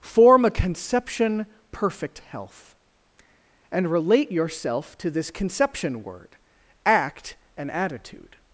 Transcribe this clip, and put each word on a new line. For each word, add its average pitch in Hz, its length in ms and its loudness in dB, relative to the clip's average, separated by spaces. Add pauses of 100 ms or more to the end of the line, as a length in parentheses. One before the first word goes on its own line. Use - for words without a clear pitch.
Form 247 420 8
a 220 80 4
conception 214 920 -2 (260)
perfect - 480 -6
health, - 560 -18 (960)
and 180 180 -2
relate 180 440 2
yourself 156 680 -4
to 170 120 -6
this 156 200 -4
conception 185 720 -4
word, 90 360 -18 (480)
act, 170 500 0 (200)
and 143 140 -8
attitude. - 680 -10 (160)